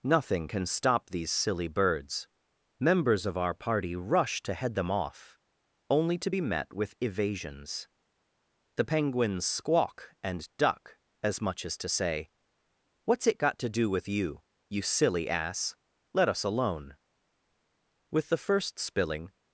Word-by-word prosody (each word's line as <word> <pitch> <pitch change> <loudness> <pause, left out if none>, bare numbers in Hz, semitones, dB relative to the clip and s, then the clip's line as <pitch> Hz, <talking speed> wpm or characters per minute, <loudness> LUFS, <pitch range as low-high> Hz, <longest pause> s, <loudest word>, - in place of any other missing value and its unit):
Nothing 130 - +3
can 95 +4 -2
stop 90 - +2
these 85 -3 -3
silly 90 -4 +1
birds. 70 -3 +1 0.5
Members 130 - +4
of 95 -2 -2
our 90 -1 +1
party 95 -2 -1
rush 90 0 +2
to - - -3
head 125 -2 -3
them 95 -4 -1
off, 100 0 -4 0.5
only 165 +5 +4
to 180 +2 -2
be 190 0 0
met - - -2
with 105 +1 -3
evasions 95 - -3 0.9
the - - +2
penguins 125 - +1
squawk - - +1
and 90 -4 -4
duck - - +1 0.3
as - - 0
much - - -3
as - - -3
to - - -6
say, - - 0 0.7
'What's 235 +1 +2
it 225 - +5
got 145 -1 +2
to 120 - -2
do 115 -1 +1
with 95 0 -1
you, 100 -1 -2 0.3
you 100 0 -2
silly 85 -4 +3
ass? 85 +1 -1 0.4
Let - - +5
us - - -1
alone.' 95 - -1 1.1
With 155 0 0
the 165 - +3
first 200 -1 0
spilling 80 +4 -2
100 Hz, 145 wpm, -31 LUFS, 90-130 Hz, 1.1 s, it